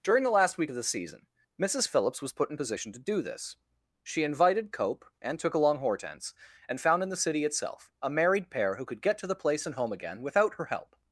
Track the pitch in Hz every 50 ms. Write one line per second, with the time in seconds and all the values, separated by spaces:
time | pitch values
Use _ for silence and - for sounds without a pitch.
0 | - - 220 262 269 247 220 196 190 175 - - 160 135 127 123 113 - - 107
1 | 87 78 69 - _ _ _ _ _ _ _ - 180 196 - 269 208 - - 135
2 | 98 123 - - 139 131 - - 143 - 151 147 143 110 107 95 - 110 101 120
3 | 131 - 214 190 120 76 58 - - - - _ _ _ _ _ _ _ _ _
4 | _ - - 165 151 147 147 135 175 180 190 220 220 208 - - 107 98 131 _
5 | - - _ _ - 120 156 160 - 165 160 160 151 147 147 135 135 120 104 -
6 | - 78 76 - - - - _ - - - - - - 127 131 - 160 165 180
7 | 190 190 190 175 - 170 151 151 147 151 147 - - - - - - _ _ _
8 | 135 139 147 156 165 180 190 208 180 _ - 127 104 98 95 110 135 - 120 107
9 | - - 208 - - 180 190 185 - 151 151 147 - 165 131 131 123 113 104 87
10 | - 82 90 107 127 143 - 202 214 214 - - - - 120 82 80 _ _ _
11 | _ _